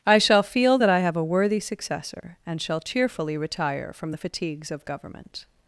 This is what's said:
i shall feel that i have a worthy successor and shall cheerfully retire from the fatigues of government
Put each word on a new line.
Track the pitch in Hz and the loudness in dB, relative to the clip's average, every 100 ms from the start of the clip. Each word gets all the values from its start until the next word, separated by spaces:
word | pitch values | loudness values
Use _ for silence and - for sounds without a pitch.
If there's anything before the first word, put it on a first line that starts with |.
i | - 214 | 6 4
shall | - 208 | 6 4
feel | 202 254 254 262 | 4 2 4 6
that | 214 | 6
i | 180 | 4
have | 180 165 | 2 0
a | |
worthy | 160 185 202 208 | 0 2 2 0
successor | - 208 - 165 - - 175 170 - | -4 -10 -6 -6 -8 -14 -16 -16 -8
and | 165 | -8
shall | - 160 | -4 -6
cheerfully | - 254 254 - 156 151 | -4 0 0 0 -4 -4
retire | 151 - 151 139 - | -6 -2 -2 -2 -8
from | - 160 | -8 -8
the | 151 | -6
fatigues | 175 - 170 151 151 | -8 -6 -6 -6 -8
of | 151 | -10
government | - 143 - - - - - _ | -8 -10 -10 -16 -16 -18 -18 _